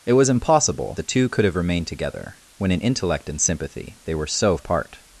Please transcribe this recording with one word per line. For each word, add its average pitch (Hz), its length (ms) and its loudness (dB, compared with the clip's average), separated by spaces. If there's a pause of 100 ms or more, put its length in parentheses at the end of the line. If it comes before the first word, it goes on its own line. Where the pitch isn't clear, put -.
It 120 80 2
was 131 160 6
impossible 123 680 2
the - 60 -6
two 127 260 0
could 113 160 2
have 92 100 2
remained 87 320 0
together, 69 500 -8 (220)
when 95 140 2
in 87 80 2
intellect 92 500 -2
and 76 100 -8
sympathy - 680 -4
they 82 100 -4
were 76 120 -4
so 98 300 2
apart. - 440 -4 (200)